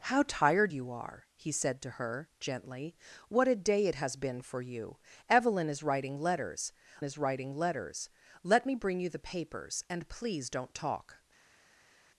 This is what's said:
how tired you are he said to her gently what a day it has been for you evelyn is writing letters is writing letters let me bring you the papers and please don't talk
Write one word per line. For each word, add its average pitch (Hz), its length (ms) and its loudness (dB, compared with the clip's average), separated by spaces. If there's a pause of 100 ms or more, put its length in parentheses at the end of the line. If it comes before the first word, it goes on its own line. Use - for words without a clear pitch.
how 269 180 4
tired 185 500 4
you 127 220 -6
are - 420 -10
he - 160 -6
said 131 300 -2
to - 180 -10
her 123 400 -6
gently 131 560 -8 (340)
what 254 200 4
a 247 80 6
day 202 320 4
it - 80 0
has 135 180 -2
been 131 280 -4
for 127 200 -6
you 120 380 -8 (280)
evelyn 214 400 6
is 143 140 -4
writing 139 340 0
letters 147 540 -2 (320)
is 143 140 -6
writing 135 340 -2
letters 143 560 -4 (360)
let 220 220 6
me 269 80 0
bring 190 280 0
you 180 80 -2
the 156 100 -6
papers - 680 -6
and 175 180 -4
please 170 420 -4
don't 127 240 -6
talk - 520 -6 (920)